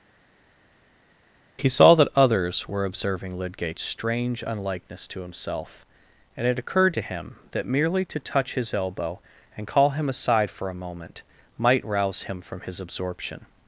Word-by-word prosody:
He 135 - +4
saw 150 +5 +10
that 150 -3 +6
others 115 -10 +3
were 100 0 -2
observing 95 -1 -4
Lydgate's 90 -3 -5
strange 120 +1 -2
unlikeness 100 -5 -5
to - - -8
himself, 90 -1 -6 0.5
and 120 - -4
it 125 0 +2
occurred 185 +8 +2
to - - -2
him - - -8 0.2
that - - -4
merely 160 +8 +1
to 150 - -6
touch 135 -1 -1
his 120 -5 -2
elbow 90 -3 -4 0.4
and 105 - -8
call 140 +5 +4
him 145 -1 -2
aside 115 -5 +3
for 95 - -7
a 90 -1 -8
moment 85 -2 -11 0.3
might 120 +2 +3
rouse 100 -2 -1
him 90 -2 -8
from 90 - -11
his 95 0 -5
absorption. 90 0 -6
105 Hz, 155 wpm, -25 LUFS, 90-130 Hz, 0.5 s, saw